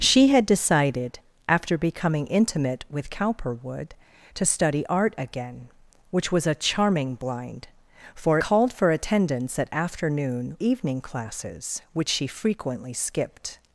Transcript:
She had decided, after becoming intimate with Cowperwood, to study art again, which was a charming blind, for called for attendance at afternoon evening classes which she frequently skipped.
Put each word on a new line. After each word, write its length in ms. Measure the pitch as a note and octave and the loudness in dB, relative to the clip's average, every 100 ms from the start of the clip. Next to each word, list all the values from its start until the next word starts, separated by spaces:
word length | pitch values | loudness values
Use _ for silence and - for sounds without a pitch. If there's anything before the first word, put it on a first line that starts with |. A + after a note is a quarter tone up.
She 260 | - B3+ C4+ | 6 6 8
had 180 | C#4 G#3+ | 6 6
decided, 720 | G3 - D#3 C#3+ B2+ B2 - _ _ - | 2 4 2 2 -2 -8 -10 _ _ 0
after 300 | E3 - E3 | 0 2 0
becoming 480 | E3 - F3 D#3 | 0 0 0 0
intimate 600 | C#3 G3 A3 E3 C3+ B2+ - | 0 2 2 2 -2 -2 -6
with 220 | D3 - | -8 -8
Cowperwood, 800 | - G#3 A3+ C3 A#2+ B2+ C3+ D#3 - _ _ - - | -4 -4 -2 -6 -6 -8 -10 -12 -14 _ _ -18 -2
to 100 | F#3 | 0
study 400 | - D#3+ C#3+ - | 2 2 2 0
art 240 | F3+ G#3+ - | 2 2 0
again, 520 | C3 C3 B2 A#2+ B2 - - _ _ | -8 -6 -8 -12 -18 -20 -20 _ _
which 180 | F3+ - | -2 2
was 160 | F3 D#3+ | 2 2
a 80 | |
charming 640 | D3 - - G#3 F3 C3 B2 | 0 -2 2 2 2 0 -4
blind, 500 | B2+ B2 B2 A#2 - - _ - - | -6 -6 -8 -14 -16 -20 _ -20 -20
for 240 | - E3 D#3 | -2 2 2
called 340 | - G#3 B3 | 4 4 4
for 160 | - F3+ | 2 2
attendance 680 | D#3 - G#3+ F3+ B2+ B2+ - | 2 2 2 2 0 -2 -4
at 80 | C3+ | -4
afternoon 840 | D3+ F3 - D#3+ D3 C#3 B2 B2+ D3+ | -2 -4 -2 -2 0 -2 -4 -6 -4
evening 400 | A3 B3+ D3 C3 | -2 0 -2 -4
classes 840 | - C3 A2 - G#2 D3+ - - _ | -6 -8 -8 -10 -10 -10 -10 -12 _
which 140 | D#3+ D#3+ | -4 -2
she 200 | - C#3 | -2 -4
frequently 640 | - A3 G3+ C3+ B2 B2+ | -2 -2 -2 -6 -8 -10
skipped. 680 | A#2+ - - - - - - _ | -8 -4 -4 -4 -8 -14 -14 _